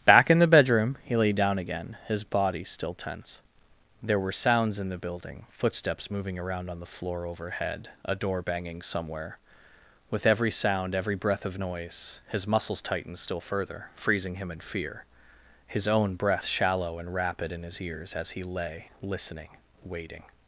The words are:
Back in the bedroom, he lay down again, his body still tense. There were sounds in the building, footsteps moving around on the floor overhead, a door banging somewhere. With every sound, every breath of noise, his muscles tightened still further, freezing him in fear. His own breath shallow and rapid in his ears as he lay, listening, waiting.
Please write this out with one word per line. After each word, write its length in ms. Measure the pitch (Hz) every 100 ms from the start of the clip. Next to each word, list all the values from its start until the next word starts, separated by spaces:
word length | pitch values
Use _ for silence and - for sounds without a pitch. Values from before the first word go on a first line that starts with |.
Back 280 | - 104 160
in 80 | 165
the 80 | 170
bedroom, 500 | 160 131 113 113 135
he 120 | -
lay 160 | 117 107
down 280 | 101 98 95
again, 360 | 87 85 90 110 -
his 160 | 107
body 400 | 104 101 98 85
still 320 | 90 - 80
tense. 460 | 90 - 87 - - _ _ _ _ _ _
There 180 | 110 104
were 120 | 95
sounds 480 | - 123 120 110 101
in 100 | 95
the 80 | 90
building, 460 | 87 87 - 67 -
footsteps 540 | - 117 - - 82 -
moving 300 | 101 95 90
around 320 | 90 92 90
on 80 | 87
the 80 | 87
floor 400 | - 90 87 87
overhead, 640 | 85 87 - 85 82 - -
a 120 | -
door 260 | 95 98 92
banging 400 | 90 87 87 85
somewhere. 560 | - 87 80 78 80 - _ - - - - _ _
With 160 | 107
every 240 | 113 107 117
sound, 460 | - 107 98 92
every 200 | 92 92
breath 300 | 98 107 98
of 160 | 98 92
noise, 640 | 92 87 85 - - - -
his 160 | 104 95
muscles 340 | 107 - 98
tightened 380 | - 92 - 87
still 220 | - 90
further, 460 | - 101 92 82 -
freezing 440 | - - 104 92 92
him 140 | 92
in 100 | 80
fear. 420 | - 101 73 - - - - - - - -
His 200 | 110 101
own 280 | 110 104
breath 320 | 90 101 90 -
shallow 500 | - 95 95 87 82
and 160 | 87
rapid 380 | 92 90 85 82
in 120 | 85
his 180 | 85 -
ears 320 | 90 82 85 -
as 140 | 82
he 120 | 95
lay, 420 | 90 90 82 82 - -
listening, 460 | 98 95 - 80 80 - _ _
waiting. 460 | 101 87 80 78 - _